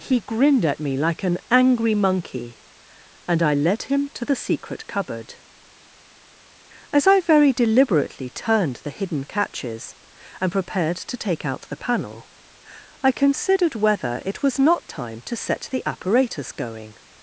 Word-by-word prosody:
"He 255 -3 +1
grinned 255 - +3
at 145 -2 0
me 140 -3 -3
like 165 +5 -1
an 180 -2 +1
angry 250 -3 +5
monkey, 175 - -2 0.6
and 170 -1 +2
I 150 -2 +3
led 165 +9 +1
him 280 +1 -1
to 240 - -5
the 280 - +1
secret 445 - -5
cupboard. 115 - -6 1.6
As 290 -1 +3
I 390 0 +7
very 300 -6 +5
deliberately 225 - +2
turned 180 - 0
the - - -8
hidden 150 -3 -5
catches 130 - -5 0.4
and 185 -1 -1
prepared 180 -3 -1
to 250 - -7
take 180 -9 -3
out 135 -2 -4
the 145 - -9
panel, 240 +8 -4 0.7
I 265 - +6
considered 305 +5 +2
whether 205 - 0
it 195 - -5
was 275 -2 +1
not 315 +6 +3
time 115 -5 -9
to 235 - -5
set - - -3
the 260 - -3
apparatus 220 - 0
going. 110 -2 -9
200 Hz, 150 wpm, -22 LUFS, -, 1.6 s, I